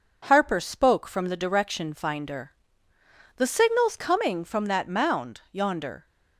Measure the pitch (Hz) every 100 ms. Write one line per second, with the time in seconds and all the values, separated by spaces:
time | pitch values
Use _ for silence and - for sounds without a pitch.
0 | _ _ - 277 285 185 - - 262 190
1 | - 190 180 180 180 202 208 - 160 147
2 | 160 151 147 143 139 _ _ _ _ _
3 | _ _ - _ 254 - 453 466 466 -
4 | - 370 453 175 170 214 208 190 - 190
5 | 311 185 123 107 _ 185 202 175 147 92
6 | _ _ _